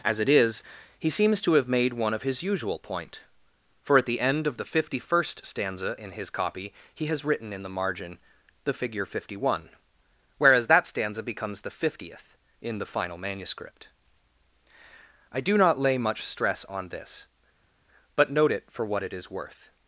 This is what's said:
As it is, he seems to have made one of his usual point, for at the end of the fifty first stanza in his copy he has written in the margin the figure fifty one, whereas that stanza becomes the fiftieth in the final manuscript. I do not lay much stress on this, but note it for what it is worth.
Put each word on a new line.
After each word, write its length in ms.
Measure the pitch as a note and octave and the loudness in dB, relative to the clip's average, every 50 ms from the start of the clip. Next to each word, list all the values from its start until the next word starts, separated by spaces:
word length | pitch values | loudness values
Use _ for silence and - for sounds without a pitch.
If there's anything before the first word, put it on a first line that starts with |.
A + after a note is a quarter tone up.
| - | 0
As 160 | G#2 A2+ G#2+ | -2 0 2
it 100 | G#2+ B2 | 4 6
is, 340 | D3 C#3 A#2+ A2+ A2 - - - - - - - _ | 6 6 6 6 2 -6 -12 -16 -20 -20 -20 -20 _
he 120 | _ - D#3+ | _ -4 -2
seems 320 | D3+ - G#3 G#3+ G#3+ G3 | 2 4 4 4 4 2
to 120 | - F3 D#3+ | 2 4 4
have 140 | D3 B2 | 4 4
made 260 | B2 B2 B2 B2 B2+ A#2+ | 4 2 2 2 2 0
one 200 | A#2+ A2+ G#2+ A2 | 0 0 0 0
of 100 | G#2+ - | 0 -2
his 200 | C3+ C3 - E3+ | -4 -4 -2 -2
usual 360 | F#3+ G#3 D#3 A#2+ G2+ E2+ D#2+ | -2 -2 -2 0 -2 -4 -4
point, 420 | - - G2 F2 E2 - - - - _ _ _ _ _ _ _ _ _ _ _ | -4 -6 -6 -6 -6 -8 -16 -18 -20 _ _ _ _ _ _ _ _ _ _ _
for 160 | _ - C#3+ | _ 4 4
at 80 | C3 A#2+ | 4 6
the 140 | - A#2 - | 2 -2 0
end 280 | A#2+ C3 C#3 D#3 D3+ | 0 0 0 0 -2
of 100 | D3+ B2 | -4 -4
the 80 | - G#2+ | -6 -10
fifty 340 | - - D#3+ D#3 - - B2 | -2 -2 -2 -2 0 -6 -8
first 460 | - - E3+ F3 D#3+ - - - - | -2 0 0 0 0 -2 -8 -12 -12
stanza 500 | - - A#2 G#2 F#2+ F#2+ F#2 F#2 G2+ A#2 - | -10 -6 -4 -4 -4 -4 -4 -4 -6 -6 -6
in 120 | A2 G2 | -10 -12
his 180 | F#2 G#2+ G2+ - | -10 -10 -10 -8
copy 440 | - - F#2 F2 - F#2+ F#2+ G2+ _ - - - _ | -4 -4 -4 -4 -4 -8 -12 -12 _ -18 -20 -20 _
he 140 | - D#3 | -6 -4
has 180 | D3+ D#3+ C#3+ C#3+ | -4 -4 -4 0
written 280 | D3 D3 - A2+ G#2+ G2+ | -2 -2 -2 -2 -8 -8
in 100 | F#2+ G2 | -8 -8
the 60 | F#2 | -6
margin 500 | F#2+ F#2+ F#2+ F#2+ F#2 F#2 F#2 E2+ F2+ - _ _ _ _ _ _ _ _ _ | -4 -2 -2 -2 -2 -4 -8 -10 -12 -16 _ _ _ _ _ _ _ _ _
the 100 | C#3+ C3 | -4 -4
figure 320 | - B2+ A#2+ A2 G#2 G2 | -2 -4 -4 -2 -4 -6
fifty 360 | - - G#2+ - - G2+ G2 | -4 -4 -8 -8 -6 -10 -2
one, 280 | B2 C3+ G#2+ E2+ D#2+ - - _ _ _ _ _ _ _ _ _ _ _ _ | -2 -2 -2 -2 -6 -14 -20 _ _ _ _ _ _ _ _ _ _ _ _
whereas 300 | _ D3+ C#3 C3 B2 A#2 | _ 6 6 6 6 6
that 200 | - D#3+ F3 E3+ | 6 6 6 6
stanza 360 | - - B2+ A2 G#2+ G#2 A2 G#2 | 2 -4 -2 -2 -2 -4 -6 -6
becomes 380 | A#2 G#2+ - A2+ G#2 G2+ - | -8 -6 -6 -6 -6 -6 -8
the 100 | - G2+ | -10 -12
fiftieth 640 | - - - D#3 - - G2 D#2+ D2+ - - - _ _ _ _ _ _ | -6 -2 -2 -2 -2 -4 -14 -14 -14 -16 -20 -20 _ _ _ _ _ _
in 180 | - A#2 A2+ G#2 | -8 -6 -6 -6
the 60 | G2 | -6
final 320 | - - A2+ F2+ F2 F2 | -4 -2 -2 -2 -2 -4
manuscript. 720 | F2 F#2 G2 G2 G2 F#2 - - - - - _ _ - - _ _ _ _ _ _ _ _ _ _ _ _ _ _ _ _ - - - - - - - - _ _ _ _ | -6 -6 -6 -6 -6 -8 -8 -8 -8 -10 -14 _ _ -20 -20 _ _ _ _ _ _ _ _ _ _ _ _ _ _ _ _ -20 -20 -20 -20 -20 -20 -20 -20 _ _ _ _
I 100 | - C3 | -6 -2
do 160 | C3 F#3+ G#3 | 0 2 6
not 220 | G#3 G3 F3 D3+ - | 6 6 6 6 4
lay 180 | C3+ C3+ C3 | 2 2 2
much 280 | B2+ A#2 G#2+ A2 - - | 2 0 0 -2 -2 -6
stress 400 | - - - A#2+ G#2 F#2 - - | -8 -4 0 0 0 0 -2 -6
on 240 | - G2 F#2+ F#2 F2 | -8 -8 -8 -8 -8
this, 360 | F2 E2 - - - - - _ _ _ _ _ _ _ _ _ _ _ _ _ _ _ _ _ _ | -10 -10 -10 -10 -12 -12 -14 _ _ _ _ _ _ _ _ _ _ _ _ _ _ _ _ _ _
but 160 | - D3 C#3 | 2 2 4
note 220 | C#3 D3+ D#3 C#3+ | 4 2 4 4
it 180 | A2 G2 _ _ | 2 -2 _ _
for 140 | - - A2+ | -6 -6 -4
what 180 | G#2 G#2 G2+ | -2 -2 -2
it 100 | F#2+ F#2 | -2 -4
is 180 | G2 F#2 F2 - | -8 -10 -10 -8
worth. 400 | F#2+ F#2 D2 - - _ - - _ _ _ | -8 -10 -10 -10 -14 _ -20 -20 _ _ _